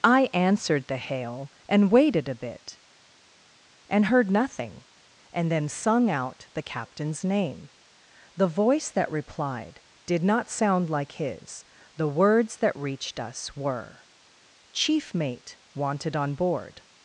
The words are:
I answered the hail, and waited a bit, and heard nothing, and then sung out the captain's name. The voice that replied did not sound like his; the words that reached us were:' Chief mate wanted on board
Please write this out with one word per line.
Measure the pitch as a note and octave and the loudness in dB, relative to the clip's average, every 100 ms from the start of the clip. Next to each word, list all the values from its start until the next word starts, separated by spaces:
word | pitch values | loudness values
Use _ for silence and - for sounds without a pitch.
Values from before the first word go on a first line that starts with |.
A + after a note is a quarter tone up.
I | - C4 C4 | 6 4 4
answered | F3 F#3 G#3 - D3 C3 | 2 2 2 2 -2 0
the | C3 | -8
hail, | - C3+ A#2 B2 C#3+ _ - | -6 -6 -6 -10 -12 _ 2
and | G3+ G3+ | 4 6
waited | A3+ D4+ F3 C3+ | 6 6 2 -2
a | |
bit, | B2 A#2+ - - - _ _ _ _ _ _ _ _ _ _ - | -8 -8 -10 -18 -20 _ _ _ _ _ _ _ _ _ _ -2
and | G3+ | 0
heard | G3+ B3+ G3+ | 4 4 4
nothing, | G3+ C4 - A#2 G3+ - _ _ _ _ | 2 0 -4 -12 -12 -20 _ _ _ _
and | E3+ E3+ | -2 0
then | D#3+ D3+ | 0 -2
sung | - A3 A#3 A#3 | -2 2 4 4
out | C#3+ B2+ - - | 0 -4 -8 -10
the | - | -10
captain's | - B2 A2+ - D3+ D3+ | -8 -10 -10 -6 -6 -4
name. | F#3 G3+ E3+ - - _ _ _ _ - - - | -2 0 -2 -6 -16 _ _ _ _ -20 -18 -2
The | F#3 | 0
voice | D#3+ G#3+ D4 - | 2 2 2 0
that | G3 - | -2 -2
replied | D#3 - - C#3+ A#2+ E2 - _ _ - | -4 -6 -6 -6 -6 -10 -18 _ _ -2
did | F3 | 0
not | F#3 A3+ - | 2 0 -2
sound | - G#3+ F#3 E3+ | 0 2 2 0
like | D3+ C#3+ | -2 -4
his; | - C#3+ F2+ - - - - - - | -6 -6 -6 -14 -20 -20 -20 -20 -4
the | D#3 | -2
words | C#3+ G3 A3+ A3+ - | 4 6 6 2 0
that | A3 - | -2 0
reached | C#3 C3+ - - | -6 -6 -8 -8
us | A#2 B2 - - | -8 -10 -12 -6
were:' | C#3 B2 - - - _ _ _ _ _ _ | -4 -4 -8 -18 -20 _ _ _ _ _ _
Chief | - - D#4 - | -4 0 0 -2
mate | F3 C#3+ A#2+ - - _ | -4 -4 -6 -14 -20 _
wanted | C#3 C#3+ C#3+ E3 D3 | -4 -4 -2 -4 -2
on | C#3+ C#3 | -2 -2
board | F3+ C#3+ F#2 - _ _ | -2 -2 -6 -18 _ _